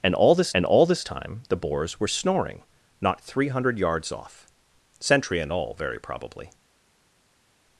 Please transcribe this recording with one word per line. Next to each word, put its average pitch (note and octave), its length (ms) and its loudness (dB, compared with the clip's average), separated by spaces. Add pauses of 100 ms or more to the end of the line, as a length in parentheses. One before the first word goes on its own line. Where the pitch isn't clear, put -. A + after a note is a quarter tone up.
And F#2 120 2
all C3+ 200 8
this F3 180 -2
and F2+ 120 2
all C3 200 6
this F3 180 -2
time - 440 -10
the F#2+ 80 0
Boers D#2 440 -4
were G#2 80 0
snoring E3+ 540 -2 (380)
not - 220 0
three C#3 260 -2
hundred B2+ 300 -2
yards E2 340 0
off, - 400 -14 (480)
sentry C3 400 2
and D2+ 120 -4
all, E2+ 260 -4
very B1+ 200 -6
probably. - 540 -12 (1300)